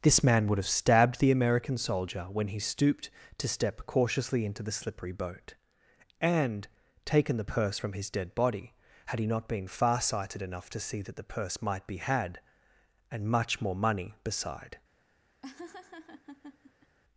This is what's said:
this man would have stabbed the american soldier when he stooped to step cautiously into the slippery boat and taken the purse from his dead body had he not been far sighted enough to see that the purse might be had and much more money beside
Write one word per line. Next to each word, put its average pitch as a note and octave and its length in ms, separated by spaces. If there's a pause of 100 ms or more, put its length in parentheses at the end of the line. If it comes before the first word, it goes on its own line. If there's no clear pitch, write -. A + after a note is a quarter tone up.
this - 200
man A2+ 240
would G#2 100
have F#2+ 100
stabbed A#2+ 520
the C3+ 100
american A#2+ 480
soldier F#2 460
when G2+ 240
he G#2 120
stooped - 520 (260)
to - 100
step - 380
cautiously B2 600
into G2+ 180
the G#2 80
slippery - 400
boat F2+ 420 (680)
and C#3+ 480 (380)
taken D3 320
the G#2 80
purse G2+ 320
from G2+ 200
his G2 160
dead F#2+ 220
body A#2 420 (320)
had A2+ 120
he A2 80
not A2+ 220
been G2 180
far A#2+ 340
sighted G2 420
enough F2+ 280
to G#2+ 100
see G#2 220
that - 140
the - 80
purse - 360
might G2+ 280
be F#2+ 80
had G2+ 420 (720)
and G#2 160
much A#2 340
more F#2+ 140
money G2+ 480
beside - 560 (2500)